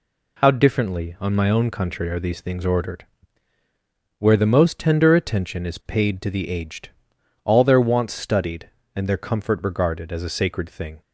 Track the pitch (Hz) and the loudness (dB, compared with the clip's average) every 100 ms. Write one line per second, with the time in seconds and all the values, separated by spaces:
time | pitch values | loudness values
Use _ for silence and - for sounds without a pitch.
0 | _ _ _ _ 139 127 135 - 107 87 | _ _ _ _ 2 6 2 2 -4 -4
1 | 85 85 101 101 101 110 117 - 92 - | -6 -6 -2 2 2 2 0 -2 -6 -4
2 | 85 87 90 85 - 90 90 90 87 82 | -4 -2 -4 -4 -6 -4 0 0 -2 -10
3 | - _ _ _ _ _ _ _ _ _ | -18 _ _ _ _ _ _ _ _ _
4 | _ _ 107 107 107 127 165 - 160 156 | _ _ 2 4 4 4 2 2 0 4
5 | 160 165 - 104 92 87 87 - - 110 | 4 4 0 -4 -4 -6 -8 -8 -4 -2
6 | 104 95 101 95 87 90 80 - - _ | 0 -2 -4 -4 -4 -6 -8 -14 -18 _
7 | _ _ _ _ - 113 127 131 117 120 | _ _ _ _ 2 4 6 4 4 0
8 | 117 - - 104 87 82 - _ _ 98 | -2 -10 -2 -2 -2 -8 -14 _ _ -6
9 | 98 98 - 110 - 98 98 87 87 82 | -2 -4 -2 -4 -2 -4 -4 -2 -2 -2
10 | 82 85 87 - 95 - 85 - 80 78 | -8 -8 -6 -4 -4 -4 -8 -8 -12 -12
11 | _ | _